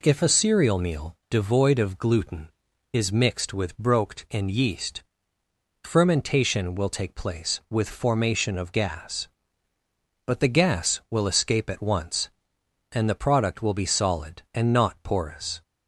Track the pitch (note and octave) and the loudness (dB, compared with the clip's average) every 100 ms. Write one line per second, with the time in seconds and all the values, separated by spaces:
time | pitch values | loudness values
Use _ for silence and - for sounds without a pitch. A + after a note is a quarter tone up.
0 | D#3 C#3 E3+ - G#3+ G#3+ C3 F#2+ F2 D#2 | 2 2 4 4 4 4 4 2 -2 -4
1 | D#2+ - _ A2+ G2+ B2 C#3 C3 G2+ F#2+ | -10 -14 _ -2 2 4 4 4 2 0
2 | A#2 A#2 F#2 D#2+ D#2 _ _ _ _ A#2+ | 2 2 0 -10 -12 _ _ _ _ -4
3 | G2 G#2+ B2 - - G2 F2+ - A2+ A#2+ | 0 2 2 0 -6 -4 -4 -2 0 2
4 | G#2 - - A2 G2 G#2+ C3 - - - | 0 -10 -8 -4 -2 0 0 -2 -10 -12
5 | _ _ _ _ _ _ _ _ - E3 | _ _ _ _ _ _ _ _ 0 2
6 | F3+ D#3 - C#3 B2 G#2+ F2+ F2+ G2 - | 4 2 2 0 0 -2 -4 -4 -4 -4
7 | F#2+ - G#2 E2 E2 - _ A2 G#2 - | -8 -6 -8 -6 -8 -8 _ -2 -2 -2
8 | B2 A2+ A2+ G#2+ - F#2 F2+ A2+ G2 D#2 | 0 2 0 0 -2 -4 -4 -2 -2 -6
9 | - - - _ _ _ _ _ _ _ | -10 -10 -10 _ _ _ _ _ _ _
10 | _ _ - B2 C#3 C3 F3+ F#2 - - | _ _ -6 0 2 4 2 0 -2 -4
11 | _ A2+ G2+ - - A2+ - F#2 G#2 F#2+ | _ -2 0 -2 0 -2 -2 -6 -2 -2
12 | D#2+ - - _ _ _ _ _ _ B2 | -2 -8 -8 _ _ _ _ _ _ -2
13 | A2 G2 C#3+ C#3 G2 - A2 G2+ F#2 - | 0 0 2 2 2 -2 -2 -2 -2 0
14 | G2 E2+ D2 - _ A2+ A#2 A#2+ G#2 - | 0 0 -4 -16 _ -2 2 4 2 0
15 | - G2 D2+ - - - _ _ | -2 -2 -2 -8 -10 -10 _ _